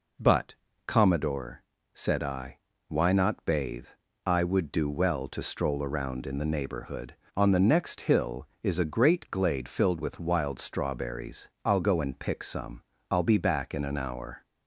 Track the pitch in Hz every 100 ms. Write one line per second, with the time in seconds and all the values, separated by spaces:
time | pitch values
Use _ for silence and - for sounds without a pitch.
0 | _ _ 113 78 - - _ _ - 117
1 | 101 85 76 69 60 - _ _ _ -
2 | - 73 71 67 65 - _ _ _ 76
3 | 87 95 95 - - 78 65 58 - _
4 | _ _ - 87 87 95 78 85 76 71
5 | 90 71 67 - - - 80 71 71 73
6 | 67 64 64 69 76 78 65 60 - 67
7 | 62 - _ - 101 92 98 165 - -
8 | - 120 60 60 69 _ 107 85 80 107
9 | 127 - - 98 92 69 64 - 98 87
10 | 76 - 82 87 73 67 - - 69 64
11 | 60 58 57 55 - _ 117 98 101 87
12 | 69 65 - 85 - 69 57 58 _ _
13 | _ 90 87 107 87 76 67 73 71 71
14 | 65 62 58 - _ _